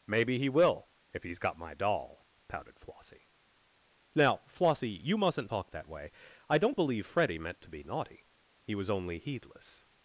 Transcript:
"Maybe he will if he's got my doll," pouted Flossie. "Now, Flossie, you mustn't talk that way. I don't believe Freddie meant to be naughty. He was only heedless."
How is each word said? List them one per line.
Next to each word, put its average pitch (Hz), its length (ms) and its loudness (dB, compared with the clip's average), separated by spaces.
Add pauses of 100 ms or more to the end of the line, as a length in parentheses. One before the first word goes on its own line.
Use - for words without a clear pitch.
"Maybe 117 320 2
he 135 100 2
will 151 400 4 (240)
if - 100 -8
he's 85 160 -8
got 85 200 -2
my 82 140 -10
doll," 78 520 -2 (220)
pouted - 320 -12
Flossie. - 480 -20 (880)
"Now, 139 320 6
Flossie, 151 420 2
you 107 280 -2
mustn't 170 340 0
talk 101 220 -4
that 76 180 -12
way. 76 240 -10 (360)
I 151 100 4
don't 240 200 2
believe 127 300 0
Freddie 113 320 0
meant 85 240 -8
to 85 80 -18
be 76 140 -12
naughty. - 420 -8 (360)
He 107 140 -6
was 98 140 -4
only 90 280 -2
heedless." - 680 -12 (180)